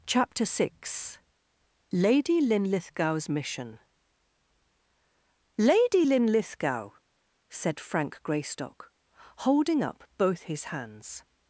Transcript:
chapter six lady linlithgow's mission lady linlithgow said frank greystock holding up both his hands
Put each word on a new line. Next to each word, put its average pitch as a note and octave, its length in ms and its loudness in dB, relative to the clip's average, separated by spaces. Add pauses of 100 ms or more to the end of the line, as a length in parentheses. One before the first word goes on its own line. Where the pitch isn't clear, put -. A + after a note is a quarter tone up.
chapter A#3+ 380 0
six - 720 -6 (720)
lady C4 480 4
linlithgow's F#3+ 880 0
mission B2+ 500 -6 (1800)
lady F4+ 480 4
linlithgow G#3+ 880 0 (560)
said - 300 -6
frank - 460 -4
greystock - 680 -6 (520)
holding C#4+ 400 2
up - 180 -8 (140)
both F#3 320 0
his - 260 -8
hands A2 480 -12 (260)